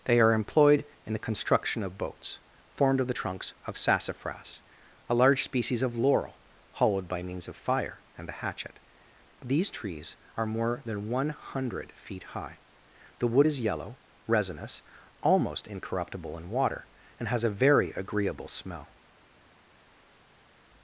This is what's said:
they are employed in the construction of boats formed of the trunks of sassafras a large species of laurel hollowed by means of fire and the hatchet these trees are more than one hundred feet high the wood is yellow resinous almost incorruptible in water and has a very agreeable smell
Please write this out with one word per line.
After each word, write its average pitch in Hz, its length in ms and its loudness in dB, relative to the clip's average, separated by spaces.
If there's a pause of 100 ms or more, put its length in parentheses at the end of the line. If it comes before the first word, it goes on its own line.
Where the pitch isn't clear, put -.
they 120 140 6
are 113 140 6
employed 147 520 4 (200)
in 110 80 -4
the 107 60 -2
construction - 640 0
of 95 140 -6
boats - 420 -6 (360)
formed 135 240 4
of 127 80 0
the 127 60 -2
trunks 95 420 -4 (120)
of - 120 -6
sassafras - 840 -2 (480)
a 123 60 4
large 131 280 6
species 123 400 0
of 120 140 -2
laurel 117 420 2 (340)
hollowed 98 340 2
by 90 140 -4
means 90 280 -6
of - 80 -12
fire 127 440 -2 (160)
and 82 100 -10
the - 120 -12
hatchet - 400 -8 (640)
these 143 280 0
trees 80 440 -8 (200)
are 113 100 0
more 113 400 -2
than 104 240 -4
one 135 200 -2
hundred 117 680 -6
feet - 280 -10 (140)
high 80 220 -10 (580)
the 123 80 0
wood 127 220 4
is 143 160 0
yellow 92 380 -4 (280)
resinous 101 540 0 (420)
almost 147 420 2
incorruptible 90 720 -6
in 85 140 -10
water 117 380 -2 (300)
and 110 120 -4
has 117 160 0
a 110 40 4
very 107 440 4
agreeable 95 560 -2
smell 85 400 -8 (1900)